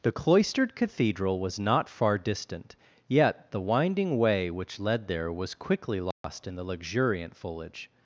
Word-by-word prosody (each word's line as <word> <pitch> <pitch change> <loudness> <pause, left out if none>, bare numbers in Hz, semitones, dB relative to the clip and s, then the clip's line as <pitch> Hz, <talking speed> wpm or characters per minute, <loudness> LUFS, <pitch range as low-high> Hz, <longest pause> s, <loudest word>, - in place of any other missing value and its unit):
The 115 - +3
cloistered 205 - +4
Cathedral 105 - 0
was 95 +1 -4
not 105 +2 +3
far 105 -3 +2
distant, 100 +1 -6 0.3
yet - - +3
the 100 - -4
winding 155 - +2
way 105 -6 +3
which 90 +4 -8
led 110 +1 -1
there 85 -2 -3
was 90 +2 -6
quickly 125 - -2
lost 95 +2 -8
in 95 - -9
the 90 - -8
luxuriant 90 +1 -2
foliage. 80 -1 -11
100 Hz, 155 wpm, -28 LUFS, 90-120 Hz, 0.3 s, cloistered